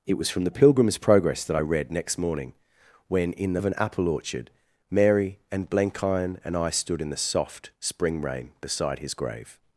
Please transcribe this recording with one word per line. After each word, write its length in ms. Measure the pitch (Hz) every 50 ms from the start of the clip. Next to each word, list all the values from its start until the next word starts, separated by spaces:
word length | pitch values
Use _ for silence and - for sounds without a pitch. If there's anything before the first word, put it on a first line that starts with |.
| _
It 80 | - 98
was 160 | - - -
from 140 | - 92 90
the 60 | 90
Pilgrim's 460 | - - 139 143 139 131 120 107 -
Progress 460 | - - - 107 101 85 80 67 - -
that 140 | - 80
I 40 | 78
read 320 | 78 76 82 78 73 64
next 260 | 80 85 - - -
morning, 360 | - 87 85 80 71 67 62 - _ _ _ _ _ _ - _ _ _ _
when 240 | 92 92 87 87 85
in 200 | - 98 95 90
the 80 |
of 100 | 90 98
an 80 | 98 -
apple 300 | - 107 104 - - 90
orchard 420 | 85 78 69 - - - 64 57 - _ _ _ _ _ _ _ _
Mary 500 | 92 101 104 104 104 101 98 95 95 _ _ _
and 180 | 98 95 92 -
Blenkiron 680 | 95 98 98 101 - - 101 98 95 92 90 90 92 - -
and 120 | 82 87
I 140 | 87 85 82
stood 320 | - - - - 87 76
in 80 | 80 76
the 80 | 71
soft 540 | - - - - 87 73 - - - - - _ _
spring 420 | - - - - 87 82 82 80
rain 300 | 73 67 65 65 62 69 _ _
beside 380 | - 76 - - 85 71 67 65
his 140 | 73 67 -
grave. 460 | - 67 58 55 57 55 - - _ _ _ _